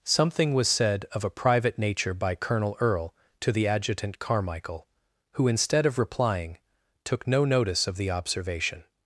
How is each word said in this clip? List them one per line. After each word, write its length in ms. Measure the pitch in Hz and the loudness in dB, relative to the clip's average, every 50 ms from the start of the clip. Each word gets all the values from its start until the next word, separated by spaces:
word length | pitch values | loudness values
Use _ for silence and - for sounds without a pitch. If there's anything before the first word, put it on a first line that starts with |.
| _ | _
Something 520 | - - - 156 170 - - 165 151 139 | 0 2 4 4 2 4 2 2 2 2
was 120 | 131 120 | 2 2
said 380 | - - - 120 107 101 98 - - | 2 2 2 2 2 2 0 -4 -6
of 120 | - 107 101 | -6 -4 -4
a 60 | 95 | -4
private 480 | _ - - 127 123 123 117 120 - | _ 0 2 4 4 4 2 0 0
nature 380 | - 107 104 101 - - 95 92 | 0 -2 0 0 -2 -2 -4 -2
by 180 | 92 101 92 92 | -2 -2 -2 -2
Colonel 420 | - - - 120 110 104 104 101 - | -2 -2 -2 0 0 0 -2 -2 0
Earle 340 | 120 117 101 85 82 82 _ _ _ _ _ _ | 0 0 2 0 -4 -6 _ _ _ _ _ _
to 120 | - 127 | -2 0
the 160 | 110 110 107 | 0 2 2
Adjutant 500 | 101 104 107 101 - 104 - - 101 98 | 2 0 0 0 -2 -4 -4 -4 -8 -8
Carmichael, 720 | _ - - 120 107 98 87 82 82 - - 85 82 - _ _ _ _ _ _ _ _ _ _ | _ -4 -2 0 0 0 -2 -6 -8 -8 -10 -10 -10 -12 _ _ _ _ _ _ _ _ _ _
who, 140 | - 135 | 0 2
instead 380 | 120 113 107 - - - 151 151 | 2 2 2 0 2 2 2 2
of 140 | 151 123 131 | 2 0 0
replying, 580 | 117 - - - 127 113 98 90 85 82 85 - _ _ _ _ _ _ _ _ _ | -2 -2 0 0 0 0 0 -2 -4 -8 -12 -16 _ _ _ _ _ _ _ _ _
took 240 | - 131 - - | -4 -4 -4 0
no 180 | 123 127 139 147 | 0 2 2 2
notice 400 | 139 131 127 117 98 90 - - | 2 2 2 2 0 0 -2 -2
of 120 | - 92 | -2 -2
the 120 | 92 101 92 | -2 -2 -2
observation. 760 | 90 90 85 - - 95 90 90 87 82 - - - 85 - _ _ _ _ | -2 -2 -4 -4 -6 -4 -4 -4 -4 -4 -4 -4 -6 -8 -20 _ _ _ _